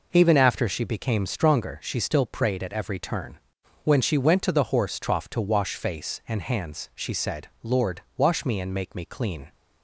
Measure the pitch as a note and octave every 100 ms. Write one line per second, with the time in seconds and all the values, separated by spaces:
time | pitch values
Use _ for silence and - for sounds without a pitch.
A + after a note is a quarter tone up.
0 | _ F3 E3+ D3+ C3 - A#2 - A2 A2
1 | - A2 F#2+ - D#3 C#3 D#2+ C#2+ - B2+
2 | - D3 B2 - A#2 F#2 F#2 G#2 - F#2+
3 | - G#2 B1+ B1+ _ _ _ _ - C#3+
4 | - D3 C3 F#3 - D3 B2+ B2+ G2 -
5 | - F2 - - G2 G#2+ F#2+ - G#2 D#2+
6 | - - - A2 - A#2 D#2+ D2 - -
7 | - G#2 - D2+ - _ A2+ B2+ G#2 F2
8 | _ - D3 E3+ C3 G2+ F#2 F#2+ F#2+ F2
9 | E2+ - A2+ D#2+ C2+ _ _ _